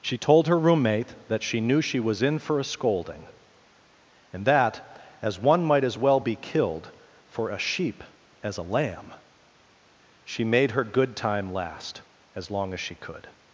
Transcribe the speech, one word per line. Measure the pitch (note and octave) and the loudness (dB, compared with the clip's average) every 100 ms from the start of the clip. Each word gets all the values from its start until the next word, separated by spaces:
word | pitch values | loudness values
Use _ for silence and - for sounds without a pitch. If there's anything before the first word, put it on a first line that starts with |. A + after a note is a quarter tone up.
She | - B2 | -6 -2
told | - D#3 D#3 | 6 6 6
her | E3+ | 4
roommate | D#3+ E3 A#2 G#2+ B2 - - | 4 4 4 2 -2 -12 -4
that | A2 | -4
she | - A#2 | -2 -2
knew | A2+ C#3+ | 2 2
she | D3+ B2+ | 2 -2
was | A2+ G2+ | 0 0
in | C3 D3+ | 0 0
for | - D3 | -2 -2
a | |
scolding, | C3 - B2 F#2+ E2 D#2 D#2+ - _ _ _ _ _ _ _ _ _ | -2 -2 0 0 -4 -14 -18 -20 _ _ _ _ _ _ _ _ _
and | F2+ | -2
that, | G#2 C#3+ A#2 - - - - - | 2 4 4 -2 -18 -20 -20 -6
as | A2 F#2 | -6 0
one | B2 F3 | 2 4
might | E3 C#3+ | 4 2
as | C3 A2+ | 2 0
well | C#3 C3+ | 2 2
be | A2+ G#2+ | 2 -6
killed | - D#3+ G#2 D#2+ - - - _ _ | -4 -2 0 -4 -12 -20 -20 _ _
for | - A2 | -6 -6
a | G2 | -4
sheep | - - E3 - - _ _ _ | -6 -2 -4 -6 -18 _ _ _
as | G#2+ F#2+ | -8 -8
a | |
lamb, | E2+ A#2 C#3 E2 - - _ _ _ _ _ _ _ _ _ _ | -2 -2 -2 -6 -16 -20 _ _ _ _ _ _ _ _ _ _
she | - - | -12 -4
made | A2+ A#2+ C3+ | 2 4 4
her | A2+ | 0
good | A2+ B2 C3 G#2+ | 0 0 0 -2
time | A2 G#2 F#2+ | -2 -2 -4
last | F#2 E2+ D#2 - - - _ _ | -6 -8 -10 -14 -16 -20 _ _
as | G2 F2+ | -14 -8
long | G2+ G2 | -6 -4
as | F2+ | -6
she | - | -10
could. | E2 - D#2+ - - _ | -12 -14 -14 -18 -20 _